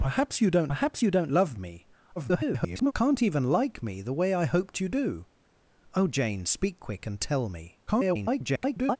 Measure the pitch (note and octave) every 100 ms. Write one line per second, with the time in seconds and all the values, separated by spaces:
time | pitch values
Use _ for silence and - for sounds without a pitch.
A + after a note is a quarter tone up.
0 | C3+ A3+ C#4+ - G#3 E3+ D3+ C#3+ D4 -
1 | G#3+ F3+ D#3+ D3 F3+ G#2+ F2+ E2+ _ -
2 | _ F3 C3 F#3 D4+ C3+ D#3+ F2+ C4+ -
3 | B3+ C#4 A3+ D3 B2+ F3 C4 - A2+ F#2+
4 | G2+ C#3 F#3 F#3 D#3 F3 F#3+ - F#3 B3+
5 | A#3+ E2+ - _ _ _ _ _ - -
6 | F#3+ C#3 A#2 G2 F2+ - G3+ F3 - G2
7 | - G2+ - C#3 A2+ F2 E2+ _ - A3
8 | F#3+ E3+ G2+ C4+ - C3 C4+ G#3+ C4